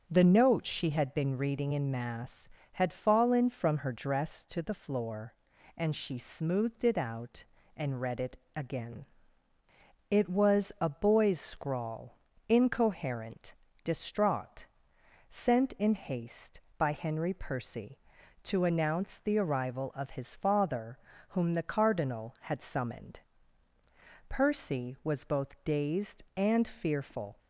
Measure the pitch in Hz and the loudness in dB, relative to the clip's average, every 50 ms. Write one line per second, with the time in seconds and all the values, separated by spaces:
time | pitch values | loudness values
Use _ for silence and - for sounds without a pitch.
0 | _ _ 160 180 175 180 185 220 254 269 226 151 - - - - - 160 143 156 | _ _ 6 8 8 10 10 8 8 8 6 4 2 -4 -4 -2 -2 0 0 0
1 | 147 127 - 151 139 139 135 123 139 139 139 139 143 143 147 143 143 139 131 123 | 0 0 0 -2 0 0 0 0 -2 -2 -2 -2 -2 -2 -2 0 0 -2 -2 -2
2 | 120 120 117 117 123 - - - - - - _ - _ - - 185 180 - - | -4 -4 -6 -6 -8 -10 -12 -14 -14 -16 -18 _ -20 _ -2 -2 -2 -2 -2 -2
3 | - 214 214 220 240 240 247 240 240 247 - - - 160 151 143 - 135 120 - | 2 2 4 4 4 4 4 4 2 2 0 0 0 0 0 0 -2 -6 -6 -4
4 | - 139 139 135 156 - - - - - - 175 160 - 202 - - - 139 123 | -4 -2 -2 -2 -2 -4 -8 -14 -14 -8 -6 -6 -4 -4 -8 -8 -6 -6 -4 -4
5 | 117 113 110 107 110 113 _ _ _ _ _ _ - - _ - 165 156 151 - | -4 -4 -6 -8 -10 -12 _ _ _ _ _ _ -20 -20 _ -4 -2 -2 -2 -4
6 | - - 135 123 - - - - 160 160 180 202 220 233 - _ - 240 226 180 | -6 -6 -6 -6 -6 -8 -6 -4 -2 0 0 0 0 -2 -2 _ 0 2 2 2
7 | 135 113 113 113 120 - - - - _ _ _ _ _ _ - 151 143 135 123 | -2 -4 -6 -8 -10 -10 -12 -14 -14 _ _ _ _ _ _ -6 -4 -4 -2 -2
8 | 127 123 123 113 127 123 - - _ _ _ 156 139 120 143 127 117 120 117 101 | -2 -2 -2 -2 -4 -6 -6 -14 _ _ _ -10 -8 -6 -6 -6 -6 -8 -12 -14
9 | - _ _ _ _ _ _ _ _ _ _ _ _ _ _ _ - _ _ _ | -16 _ _ _ _ _ _ _ _ _ _ _ _ _ _ _ -20 _ _ _
10 | _ _ 202 208 208 - 180 196 208 202 202 202 196 - - _ 165 165 139 _ | _ _ 2 2 2 2 2 4 4 6 4 4 2 -2 -2 _ -2 -2 -2 _
11 | - 208 214 220 214 208 180 147 - - - - - 143 131 123 117 113 113 - | 2 4 6 6 6 4 2 0 -4 -10 -10 -8 -4 -4 -4 -2 -4 -6 -8 -10
12 | 120 117 - _ _ _ _ _ _ - 226 240 254 247 - - 233 220 185 - | -12 -16 -20 _ _ _ _ _ _ 4 4 4 4 4 2 2 0 0 0 -2
13 | - 135 123 113 110 113 - - - - - _ - _ _ _ _ 160 160 - | -4 -4 -4 -4 -6 -10 -14 -14 -18 -20 -20 _ -20 _ _ _ _ -4 -2 -2
14 | - - - - 208 202 151 104 92 - _ - - _ _ _ _ _ _ _ | -4 -4 0 2 2 2 2 0 -4 -10 _ -20 -20 _ _ _ _ _ _ _
15 | _ - - - _ _ - - - - 240 247 269 254 - - 208 214 214 - | _ -20 -20 -20 _ _ -8 -2 2 4 4 4 4 0 -2 0 2 2 2 0
16 | - - - 120 117 113 - - - - - - _ _ _ _ 160 147 147 - | -2 -6 -6 -6 -6 -10 -12 -14 -14 -14 -16 -20 _ _ _ _ 0 0 0 -2
17 | - 160 156 156 165 180 190 - - - 135 127 - - - 117 98 - 135 _ | -2 -2 -2 0 -2 -2 -4 -4 -6 -6 -4 -6 -4 -6 -8 -8 -10 -10 -16 _
18 | _ - _ - - - _ _ - - - 185 180 175 165 165 156 151 156 175 | _ -20 _ -20 -20 -20 _ _ -6 -2 0 2 2 2 2 2 2 0 0 -2
19 | 202 - - - _ 208 208 214 196 156 143 131 127 127 123 131 135 - - 139 | -4 -6 -10 -6 _ 0 0 0 2 0 0 0 -2 -4 -4 -6 -6 -6 -6 -8
20 | 139 - - - 120 - - - - 196 202 208 196 156 135 117 113 113 123 _ | -8 -6 -8 -10 -10 -10 -10 -2 0 2 4 4 2 2 0 -6 -6 -10 -14 _
21 | _ - - - - _ - 185 170 170 170 170 165 - - 220 214 220 214 175 | _ -20 -20 -20 -20 _ -2 0 2 2 0 0 -2 -2 0 2 2 4 4 2
22 | 147 131 123 113 110 117 - _ - - 151 123 - - - 139 123 117 113 107 | 0 -2 -2 -4 -8 -12 -14 _ -6 -6 -6 -4 -4 -4 -2 -2 -2 -2 -6 -10
23 | 101 - - - _ _ _ _ _ _ _ _ _ _ _ _ - - _ _ | -14 -16 -18 -20 _ _ _ _ _ _ _ _ _ _ _ _ -20 -20 _ _
24 | - - - - - - - - 269 294 285 - - - 143 127 123 123 131 - | -20 -20 -20 -20 -10 -8 0 2 2 2 2 0 -4 -4 -4 -4 -4 -8 -10 -6
25 | _ 156 151 139 - _ 151 139 139 - - _ _ - 151 147 147 143 156 190 | _ -2 -2 -2 -2 _ -2 -2 -2 -4 -10 _ _ -2 0 0 0 0 0 -2
26 | 208 - - - - - _ 190 196 208 226 233 233 - - - - 165 147 143 | -2 -4 -10 -14 -18 -12 _ 0 0 2 2 2 0 0 -4 -4 -2 -2 -2 -2
27 | 135 - - 123 104 101 110 _ _ | -4 -6 -8 -8 -8 -8 -12 _ _